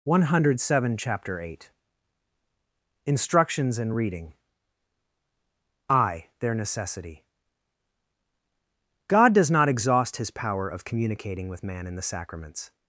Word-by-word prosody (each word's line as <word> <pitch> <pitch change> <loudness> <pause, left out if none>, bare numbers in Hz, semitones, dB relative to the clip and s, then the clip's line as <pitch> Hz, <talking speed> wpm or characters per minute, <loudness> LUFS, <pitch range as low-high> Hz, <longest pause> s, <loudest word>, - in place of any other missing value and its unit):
One 175 +5 +4
hundred 155 -5 +3
seven 125 -5 +1
CHAPTER 100 -3 -5
eight 85 -1 -13 1.4
INSTRUCTIONS 145 -1 +2
AND 110 -1 -3
READING 90 -8 -5 1.6
I 85 0 +2
Their 120 -1 -2
Necessity 95 -7 -6 1.8
GOD 220 +3 +7
does 190 -7 +5
not 150 -2 +5
exhaust 125 -1 +2
his 110 -3 -5
power 100 -5 -5
of 90 0 -12
communicating 105 -5 -5
with 90 -1 -12
man 90 -2 -9
in 90 0 -10
the 90 - -10
sacraments. 85 -3 -8
110 Hz, 110 wpm, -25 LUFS, 90-140 Hz, 1.8 s, GOD